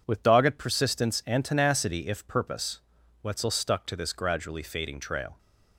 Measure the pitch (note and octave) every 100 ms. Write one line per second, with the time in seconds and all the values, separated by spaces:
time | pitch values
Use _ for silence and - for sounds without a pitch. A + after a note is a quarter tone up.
0 | - G#2+ A#2 A#2 C#3+ C#3+ A#2+ - B2+ -
1 | A#2 - - B2 C3+ D3 C#3+ C3+ G#2 E2+
2 | D#2+ G#2 - B2+ - B1+ - - _ _
3 | _ _ G#2+ G2+ A2+ - - G2+ - F2
4 | E2 - F#2 E2 E2 D#2+ D#2+ E2+ D#2 C#2
5 | - D2+ B1+ - _ _ _